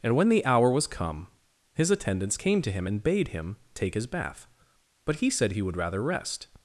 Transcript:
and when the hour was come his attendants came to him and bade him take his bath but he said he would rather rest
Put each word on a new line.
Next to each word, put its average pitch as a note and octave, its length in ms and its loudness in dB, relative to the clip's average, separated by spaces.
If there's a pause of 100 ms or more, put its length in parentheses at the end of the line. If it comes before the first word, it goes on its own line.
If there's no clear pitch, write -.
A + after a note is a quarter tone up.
and A#2 120 2
when F#3+ 140 4
the A3+ 160 4
hour B2 260 6
was C#3+ 160 2
come E2 400 -6 (460)
his E3 180 0
attendants G2 460 0
came G3 260 2
to A2 100 -2
him F#2 160 -4
and G#2 180 -2
bade F3+ 260 0
him E2+ 280 -6 (160)
take F#2+ 220 -2
his A2 120 -2
bath - 400 -8 (600)
but D#3 100 0
he B3+ 140 0
said A2 220 0
he G2+ 100 -2
would F#2 140 -2
rather F2 260 -2
rest - 460 -6 (160)